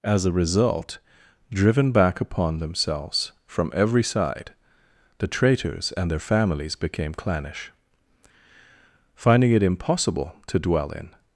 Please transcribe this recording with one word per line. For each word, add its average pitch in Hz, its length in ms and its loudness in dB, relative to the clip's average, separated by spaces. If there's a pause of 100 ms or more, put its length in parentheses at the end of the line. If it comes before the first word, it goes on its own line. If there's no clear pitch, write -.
As 104 220 0
a 92 60 2
result, 87 640 0 (540)
driven 113 400 2
back 95 280 4
upon 80 380 -2
themselves 80 760 -6 (120)
from - 300 -4
every 113 280 2
side, - 500 -4 (680)
the 95 80 -2
traitors 110 640 0
and 90 180 -2
their 78 100 -2
families 82 560 0
became 78 380 -6
clannish. 76 580 -8 (1400)
Finding 120 380 4
it 113 100 6
impossible 90 720 0 (140)
to - 120 0
dwell 80 320 0
in - 220 -12 (220)